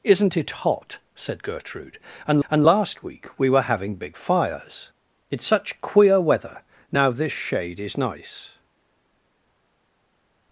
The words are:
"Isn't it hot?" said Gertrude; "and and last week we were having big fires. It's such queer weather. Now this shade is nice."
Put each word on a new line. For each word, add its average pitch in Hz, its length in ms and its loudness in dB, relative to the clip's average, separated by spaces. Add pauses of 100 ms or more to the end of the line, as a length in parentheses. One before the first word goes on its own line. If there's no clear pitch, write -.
"Isn't 196 320 4
it 156 140 -2
hot?" - 480 -4 (160)
said - 300 -8
Gertrude; 78 560 -10 (260)
"and 147 240 4
and 151 160 2
last 185 400 2
week - 340 -14
we 135 120 2
were 131 180 4
having 101 280 -2
big 85 200 -12
fires. - 760 -4 (400)
It's 135 160 -6
such - 340 -2
queer 196 380 4
weather. 151 440 0 (280)
Now 139 180 2
this 127 220 -4
shade 90 480 -6
is 101 180 -8
nice." - 600 -8 (1900)